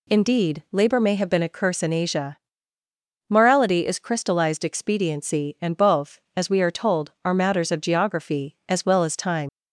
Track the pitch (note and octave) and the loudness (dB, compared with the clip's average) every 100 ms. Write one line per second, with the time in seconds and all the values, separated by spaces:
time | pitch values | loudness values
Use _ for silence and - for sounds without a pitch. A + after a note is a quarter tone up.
0 | _ G#3+ G#3 B3 F3 D3+ _ F#3+ A3+ B3+ | _ 0 2 2 0 -2 _ 0 2 4
1 | G#3+ G3+ F#3 F3 E3 - F#3+ F3 D#3+ E3 | 2 0 0 0 -2 -2 -2 -2 -2 -2
2 | E3+ D#3 C#3 C#3+ _ _ _ _ _ _ | -2 -4 -6 -12 _ _ _ _ _ _
3 | _ _ _ G#3 A#3 C#4 A3 F3 E3 F#3 | _ _ _ 4 6 4 2 0 -2 -6
4 | - A#3 - F3 D#3+ D#3 D#3+ - - G#3 | -6 -4 0 0 0 -2 -6 -6 -4 0
5 | F3 D3 - D#3 D3 - E3+ E3 G3+ D#3 | 0 -2 -4 -4 -4 -6 -6 2 2 2
6 | C#3+ - _ - F3+ G3 F3 - A3+ E3 | -2 -16 _ -6 -2 0 0 0 0 0
7 | D3 _ F#3 F#3 F#3+ F3+ E3 D#3+ E3+ E3+ | -2 _ -2 0 0 0 -2 -4 0 0
8 | G3+ E3+ - D3 C#3 _ - F#3 F#3 F#3+ | 0 -4 -4 -6 -6 _ -6 -2 2 2
9 | D#3+ - F#3+ E3 C#3+ _ _ | 2 -4 -4 -4 -6 _ _